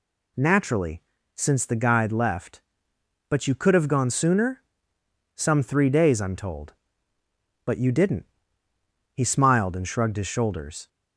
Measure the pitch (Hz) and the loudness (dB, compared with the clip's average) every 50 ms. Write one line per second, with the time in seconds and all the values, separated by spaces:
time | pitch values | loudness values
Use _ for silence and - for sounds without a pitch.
0 | _ _ _ _ _ _ _ 123 131 160 190 202 - - 127 101 90 80 78 85 | _ _ _ _ _ _ _ -2 2 2 2 2 2 0 -2 -2 -2 -4 -6 -10
1 | _ _ _ _ _ _ _ - - - 139 127 - - 123 113 123 120 120 117 | _ _ _ _ _ _ _ -4 0 0 0 0 0 -2 -2 0 2 2 2 2
2 | 113 104 110 110 120 110 85 90 - - - - _ _ _ _ _ _ _ _ | 2 0 0 0 0 -2 -2 -4 -10 -14 -20 -20 _ _ _ _ _ _ _ _
3 | _ _ _ _ _ _ 147 139 - 139 131 - - 196 185 180 151 139 151 139 | _ _ _ _ _ _ -4 -2 0 -2 -4 2 2 4 4 4 2 2 0 0
4 | 131 123 - - - 165 180 202 226 254 262 _ _ _ _ _ _ _ _ _ | 0 0 -2 0 0 2 2 2 0 -2 -4 _ _ _ _ _ _ _ _ _
5 | _ _ _ _ _ _ _ - - 160 156 151 131 - 135 143 143 135 131 156 | _ _ _ _ _ _ _ -4 0 2 2 2 0 0 0 2 2 2 4 4
6 | 170 156 127 104 104 92 92 - - 95 80 73 76 - _ _ _ _ _ _ | 4 4 2 2 -2 -6 -6 -6 -8 -8 -8 -10 -12 -16 _ _ _ _ _ _
7 | _ _ _ _ _ _ _ _ _ _ _ _ _ - 117 - 123 127 120 147 | _ _ _ _ _ _ _ _ _ _ _ _ _ -6 -4 0 0 0 2 2
8 | 190 196 139 87 - _ _ _ _ _ _ _ _ _ _ _ _ _ _ _ | 0 0 0 -6 -6 _ _ _ _ _ _ _ _ _ _ _ _ _ _ _
9 | _ _ _ - 123 - - - 139 135 127 117 101 92 85 92 92 - - 123 | _ _ _ -4 -4 -2 0 2 4 4 4 4 0 -2 -4 -6 -8 -6 -2 -2
10 | 117 110 101 104 98 - - 123 117 107 92 82 73 76 - - - _ _ _ | -2 -2 -2 -4 -6 -4 -2 -2 -2 -2 -4 -6 -10 -12 -14 -16 -18 _ _ _
11 | _ _ _ | _ _ _